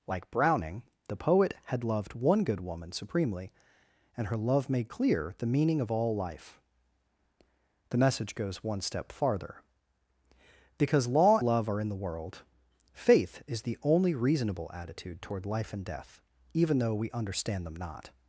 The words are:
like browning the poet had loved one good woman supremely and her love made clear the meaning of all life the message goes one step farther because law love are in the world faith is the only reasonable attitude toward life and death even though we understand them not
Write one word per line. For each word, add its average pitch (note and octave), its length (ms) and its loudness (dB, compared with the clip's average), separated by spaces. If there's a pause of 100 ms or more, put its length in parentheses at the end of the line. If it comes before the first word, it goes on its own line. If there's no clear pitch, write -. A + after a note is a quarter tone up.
like F#2 240 -6
browning A#2 520 2 (260)
the G#2 60 -4
poet F#3 380 4 (120)
had A#2+ 180 -2
loved A2 320 -2
one D#3+ 280 2
good A2 160 0
woman F2 320 -8
supremely G#2 600 -4 (680)
and A2+ 100 -4
her A2+ 100 -2
love B2+ 320 0
made B2 200 0
clear G2+ 520 0
the A#2+ 60 -4
meaning D3 360 2
of A2 100 -2
all A2+ 240 0
life F2 460 -8 (1300)
the - 80 0
message B2 380 2
goes G2 280 -6
one G#2+ 180 -4
step - 300 -6
farther A2 500 -2 (1160)
because C#3 300 4
law F3+ 360 6
love A#2 260 2
are G#2 120 0
in G#2+ 80 -2
the G2+ 60 -4
world F2 480 -8 (500)
faith - 540 4
is A#2 140 -6
the A#2 220 -4
only F3 320 4
reasonable A#2 580 0
attitude F2 480 -10
toward F#2+ 240 -8
life A2 280 -4
and G2 120 -8
death - 360 -10 (320)
even D#3+ 260 2
though A2+ 160 0
we G#2+ 160 -4
understand G#2 540 -4
them D#2+ 100 -8
not E2 340 -10 (200)